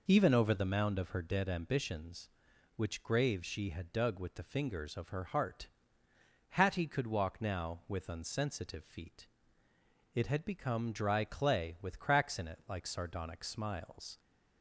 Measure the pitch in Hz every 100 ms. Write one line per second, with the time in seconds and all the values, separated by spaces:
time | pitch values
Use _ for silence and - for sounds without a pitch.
0 | - 202 185 123 107 98 95 98 104 95
1 | 90 95 82 98 95 87 82 139 - 80
2 | 82 85 - _ _ _ _ - 107 -
3 | - 117 131 95 85 - 101 80 85 110
4 | 120 90 90 - 87 - 143 90 76 -
5 | 85 95 92 147 120 - - _ _ _
6 | _ _ _ _ _ - 196 - 160 -
7 | 117 107 95 - 110 92 82 85 - 98
8 | - 82 82 - 143 - 90 80 - -
9 | 82 - - _ _ _ _ _ _ _
10 | _ 120 113 151 - 185 131 113 117 107
11 | 104 107 107 - 143 110 82 82 95 -
12 | - 143 - - 82 85 - 92 - -
13 | 85 87 82 80 - - 107 90 - -
14 | - - _ _ _ _